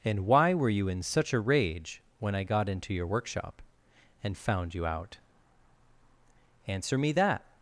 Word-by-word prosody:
And 105 -4 -1
why 145 - +7
were 140 -9 +2
you 100 -2 0
in 90 -1 -4
such 155 - 0
a 125 - +4
rage 105 - 0 0.2
when 100 -2 -2
I 95 - -1
got 105 +1 0
into 95 0 -5
your 90 -2 -3
workshop, - - -5 0.6
and 100 -2 -5
found 90 -7 -3
you 85 -2 -3
out? 80 0 -6 1.5
Answer 95 +7 -2
me 150 +3 +2
that!" 190 +4 +2
100 Hz, 165 wpm, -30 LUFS, 90-135 Hz, 1.5 s, why